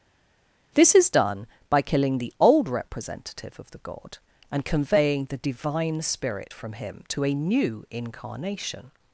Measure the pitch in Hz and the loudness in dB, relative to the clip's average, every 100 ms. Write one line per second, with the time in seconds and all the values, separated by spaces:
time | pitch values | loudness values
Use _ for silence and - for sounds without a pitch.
0 | _ _ _ _ _ _ _ - 339 392 | _ _ _ _ _ _ _ 4 8 8
1 | 349 147 101 98 104 _ _ 143 - 143 | 6 2 2 -2 -10 _ _ 2 4 2
2 | 139 131 120 _ 190 311 180 123 - - | 2 0 -4 _ 6 6 2 -4 -6 -10
3 | 104 - - - - - - - - - | -10 -12 -12 -14 -14 -16 -18 -16 -14 -14
4 | - - _ _ _ 143 - 156 143 156 | -14 -20 _ _ _ -6 -2 -2 2 2
5 | 147 143 135 135 143 123 151 156 160 156 | 2 0 -4 -4 -6 -4 -4 -2 -4 -4
6 | 156 - 127 98 - - 117 107 104 - | -6 -6 -6 -6 -12 -12 -12 -8 -10 -12
7 | - - 139 143 160 254 175 107 - 117 | -8 -2 0 0 0 0 0 -4 -10 -10
8 | 120 - 113 113 180 202 - 95 127 _ | -10 -10 -12 -8 -8 -8 -8 -12 -16 _
9 | _ | _